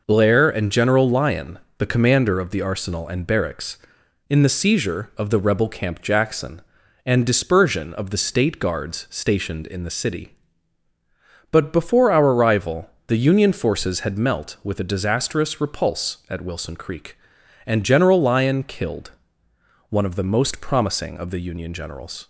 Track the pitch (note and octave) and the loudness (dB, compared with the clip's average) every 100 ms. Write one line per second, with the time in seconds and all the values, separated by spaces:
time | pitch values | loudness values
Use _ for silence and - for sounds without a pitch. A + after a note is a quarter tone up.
0 | - G#2+ A2 A#2+ D3+ G#2+ G#2 A#2+ A#2+ C3 | 2 4 6 6 4 2 0 2 4 4
1 | C3 B2 D3 E2 C#2+ E2+ _ _ G2+ A#2 | 4 2 0 -2 -6 -14 _ _ -2 2
2 | A#2 C3+ A#2 F#2 F2+ G2 F#2+ F#2+ - E2+ | 4 4 2 0 -2 -4 -4 -4 -6 -8
3 | D#2 F2+ F2 A2 D#2+ - - - _ _ | -6 -8 -2 -2 -2 -8 -14 -14 _ _
4 | _ _ _ C#3+ C#3 - G3+ G#3+ G#2 E2+ | _ _ _ 4 4 4 2 2 0 -6
5 | - - G#2 G#2+ G2+ G2+ A2 - F#2 E2+ | -8 -6 0 2 2 2 -2 -2 -8 -6
6 | - G#2 A2 - B1 F2 _ _ _ _ | 0 0 0 -4 -12 -14 _ _ _ _
7 | - B2+ A#2+ A#2+ - F3+ E3+ G2 D#2 - | 0 2 2 0 2 4 4 0 -6 -8
8 | G2 G2 - C3+ C#3+ - F2+ E2 D2 - | -6 -4 -2 0 0 0 -4 -2 -6 -10
9 | - - - G2 - D#2+ - F2+ E2+ - | -12 -6 0 0 -2 -8 -8 -10 -8 -6
10 | A#2+ F2 - _ _ _ _ _ _ _ | -6 -6 -14 _ _ _ _ _ _ _
11 | _ _ _ _ _ D#3+ D3 E3+ - A#3+ | _ _ _ _ _ 0 2 -2 2 2
12 | B3 D#3+ C#3+ A#2+ A#2 G#2 E2+ E2 - _ | 4 4 4 4 4 4 0 -8 -10 _
13 | - A#2 C3 G3+ G3+ - A#2 G2 F#2 F2+ | -2 2 4 6 4 2 0 0 -2 -2
14 | G2+ G2 B2+ E2+ D2+ - G2+ G2 F2+ G2 | -4 -2 -2 -4 -8 -10 -8 -6 -4 -2
15 | G#2 A#2 - D#3 D3+ - C#3+ - D3+ - | -2 -2 -2 -2 -2 -2 -6 -2 -2 -2
16 | - - _ F#2 F2 E2+ - E2 - E2 | -8 -10 _ -8 -8 -8 -10 -10 -10 -12
17 | - - _ _ _ _ - A2+ G2+ C3+ | -12 -20 _ _ _ _ -2 -2 4 4
18 | F#3 F#3 C3 B2+ C3 C3+ C3+ - F#2 D#2 | 6 4 4 2 2 -2 -6 -8 -6 -6
19 | - _ _ _ _ _ _ _ _ G#2 | -14 _ _ _ _ _ _ _ _ -2
20 | G2 F2+ F#2 A2+ C#3 - - C3+ G2+ - | 0 -2 0 2 0 -4 -2 0 0 -4
21 | D#2+ E2 F2 F2+ F2 E2+ E2 E2 D#2 C#2 | -8 -10 -8 -6 -6 -8 -8 -10 -10 -12
22 | A#1 - | -14 -16